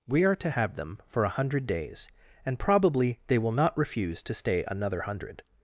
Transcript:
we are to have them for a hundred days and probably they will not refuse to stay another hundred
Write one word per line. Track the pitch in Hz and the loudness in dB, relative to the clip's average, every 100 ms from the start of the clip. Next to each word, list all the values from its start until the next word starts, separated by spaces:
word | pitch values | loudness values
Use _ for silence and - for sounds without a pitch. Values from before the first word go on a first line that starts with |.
| - | 0
we | 143 | 2
are | 190 196 | 4 2
to | 165 | -2
have | 123 107 - | 0 -2 -4
them | 76 101 _ | -8 -10 _
for | 123 101 | 0 0
a | - | 0
hundred | 135 139 123 | -2 -2 -2
days | 85 76 - - - - - - | -4 -4 -10 -16 -20 -20 -10 -6
and | 127 | -2
probably | - 202 185 135 123 117 - | 2 4 4 4 0 -2 0
they | 123 | 2
will | 113 | 2
not | 117 160 - | 2 2 2
refuse | 147 - 90 82 | -2 -2 -2 -4
to | - | -6
stay | 113 117 90 - | -4 0 0 0
another | 98 101 90 | -4 -2 -2
hundred | 101 104 - - _ _ | -4 -6 -8 -14 _ _